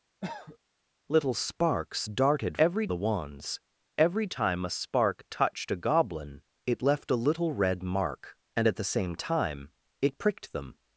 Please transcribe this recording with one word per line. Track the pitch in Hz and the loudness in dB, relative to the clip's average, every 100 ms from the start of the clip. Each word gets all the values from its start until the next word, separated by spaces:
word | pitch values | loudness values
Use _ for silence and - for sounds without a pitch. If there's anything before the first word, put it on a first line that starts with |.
| _ _ - 932 - - _ _ _ _ _ | _ _ -10 -10 -16 -20 _ _ _ _ _
Little | 156 139 117 | 2 2 -4
sparks | - - 170 101 80 - - | -6 0 2 2 -2 -8 -6
darted | 104 131 147 98 78 | 2 2 2 -2 2
every | 170 185 214 | 2 2 -2
the | 87 | 0
wands, | 107 101 73 71 - - _ _ _ - | 0 0 -4 -10 -12 -12 _ _ _ 0
every | 170 190 208 | 0 2 -4
time | - 104 90 | 0 0 0
a | 90 | -2
spark | - - 131 107 - - | -6 -2 2 2 0 -12
touched | - 135 - - | 0 0 0 -4
a | 92 | -2
Goblin | 107 156 123 80 73 69 _ _ - | 2 2 2 -4 -8 -12 _ _ -4
it | 120 | 0
left | 127 143 - | 2 0 0
a | 123 | 2
little | 123 165 170 | 2 0 -2
red | 113 95 92 | 2 2 2
mark, | 92 95 85 64 - - _ - | 0 0 0 -4 -14 -20 _ 2
and | 113 | 2
at | 101 | 2
the | 98 | -2
same | 117 92 | 0 -2
time | 82 - 165 92 73 71 _ _ _ | -4 -2 0 0 -4 -12 _ _ _
it | 143 _ | -2 _
pricked | 104 - - | -2 -2 -8
them. | 147 139 - _ | -8 -8 -14 _